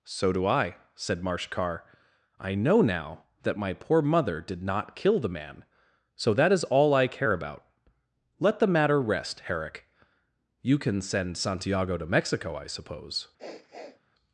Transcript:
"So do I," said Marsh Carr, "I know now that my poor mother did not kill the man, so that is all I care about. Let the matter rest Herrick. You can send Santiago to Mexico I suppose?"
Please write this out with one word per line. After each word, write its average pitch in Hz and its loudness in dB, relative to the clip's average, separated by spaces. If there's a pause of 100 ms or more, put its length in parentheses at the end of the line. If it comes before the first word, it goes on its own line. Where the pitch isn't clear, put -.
"So - 0
do 92 2
I," 110 0 (180)
said 90 -4
Marsh 90 -4
Carr, 87 -4 (540)
"I 98 -4
know 147 4
now 85 -2 (180)
that - -2
my 98 -4
poor 160 2
mother 143 0
did 87 -8
not 98 -4
kill 202 2
the 117 -2
man, 76 -10 (520)
so - 2
that 147 4
is 185 4
all 143 4
I 131 4
care 117 0
about. 76 -6 (760)
Let 202 2
the 220 4
matter 147 4
rest 95 -2
Herrick. 78 -6 (760)
You 131 2
can 101 0
send 90 -4
Santiago 95 -2
to 80 -6
Mexico 85 -2
I 71 -10
suppose?" - -10 (1080)